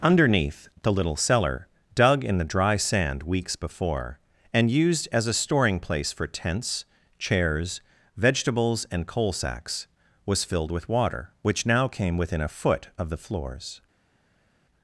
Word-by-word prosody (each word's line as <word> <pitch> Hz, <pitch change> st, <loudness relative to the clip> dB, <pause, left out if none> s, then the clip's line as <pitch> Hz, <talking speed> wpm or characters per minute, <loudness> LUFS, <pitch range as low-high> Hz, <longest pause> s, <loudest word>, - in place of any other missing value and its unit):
Underneath, 120 Hz, -, +5 dB
the -, -, +2 dB
little 95 Hz, -6 st, 0 dB
cellar, 65 Hz, -4 st, +2 dB, 0.3 s
dug 130 Hz, +2 st, +6 dB
in 100 Hz, -7 st, 0 dB
the -, -, 0 dB
dry 95 Hz, +6 st, +2 dB
sand 85 Hz, -9 st, +1 dB
weeks 90 Hz, +3 st, -3 dB
before, 60 Hz, -3 st, -5 dB, 0.3 s
and 115 Hz, 0 st, +4 dB
used 160 Hz, +3 st, +3 dB
as 115 Hz, -1 st, +1 dB
a 115 Hz, -, 0 dB
storing 115 Hz, -, +3 dB
place 75 Hz, -4 st, -3 dB
for -, -, -5 dB
tents, -, -, -4 dB, 0.3 s
chairs, 85 Hz, 0 st, 0 dB, 0.4 s
vegetables 120 Hz, -2 st, +2 dB
and 85 Hz, -3 st, -4 dB
coal 110 Hz, -1 st, -1 dB
sacks, -, -, -5 dB, 0.4 s
was 100 Hz, -1 st, +2 dB
filled 85 Hz, -5 st, -3 dB
with 85 Hz, 0 st, -6 dB
water -, -, -1 dB
which 105 Hz, 0 st, 0 dB
now 125 Hz, +3 st, +4 dB
came 95 Hz, -7 st, -2 dB
within 85 Hz, -2 st, -2 dB
a 75 Hz, -, -1 dB
foot -, -, -1 dB
of 85 Hz, -3 st, -5 dB
the 80 Hz, -, -4 dB
floors. 80 Hz, -, -9 dB
95 Hz, 150 wpm, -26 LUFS, 85-115 Hz, 0.4 s, dug